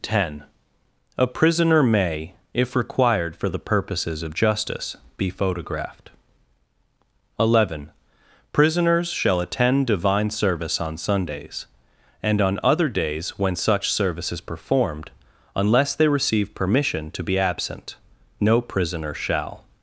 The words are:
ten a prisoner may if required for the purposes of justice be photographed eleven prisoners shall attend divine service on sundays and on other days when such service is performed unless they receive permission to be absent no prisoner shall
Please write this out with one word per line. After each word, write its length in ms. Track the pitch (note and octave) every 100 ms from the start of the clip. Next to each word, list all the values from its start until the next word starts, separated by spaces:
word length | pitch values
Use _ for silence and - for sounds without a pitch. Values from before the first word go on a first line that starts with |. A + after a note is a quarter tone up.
ten 440 | - A2 E2+ D2 - _ _ _ _ _ _
a 120 | - B2+
prisoner 560 | - D#3+ E3 E3 D#3+
may 500 | B2+ G#2+ F2+ D#2 D#2+ - _
if 200 | - B2+
required 600 | B2+ A2+ - B2 G#2 E2+
for 140 | E2 G2
the 100 | F2
purposes 640 | - G#2 - F2 - D#2
of 100 | D#2+
justice 640 | D#2+ A2 G#2 - - - - - -
be 120 | F#2+
photographed 800 | - F#2+ F2 D#2 D2+ D2 - - _ _ _ _ _ _ _ _ _ _ _ _ -
eleven 520 | A2+ A2+ G2 D#2 D2 _ _ _ _ _ _
prisoners 580 | - D#3 E3 E3+ E3+ E3+
shall 300 | - G#2+ F2+
attend 460 | F2+ - B2 C#3 B2
divine 440 | G2 G2 G2+ G#2+
service 500 | - G2+ E2 D#2+ -
on 180 | E2 D#2+
sundays 680 | - G2+ E2+ D2 - - - _ _ _ _ _
and 200 | G#2+ G#2+
on 160 | G2 F#2+
other 240 | - D#3 D#3
days 500 | F#2+ D#2 D#2 E2 -
when 160 | F#2+
such 380 | F2+ - G2+ -
service 400 | - F#2+ E2 -
is 80 | E2+
performed 720 | - E2 - C3+ G2 D2+ D#2 - _ _ _
unless 400 | - G2+ A#2+ C#3+
they 140 | - D#3
receive 460 | C#3+ - A2 G2+
permission 560 | - F#2 B2 C#3+ E2 D#2
to 120 | -
be 160 | F2 F#2+
absent 580 | F#2 F2 - F2 - - _ _ _ _
no 220 | G#2 A#2+
prisoner 500 | A#2+ G2 E2+ E2 D#2
shall 540 | D2 - D#2+ D2+ - _ _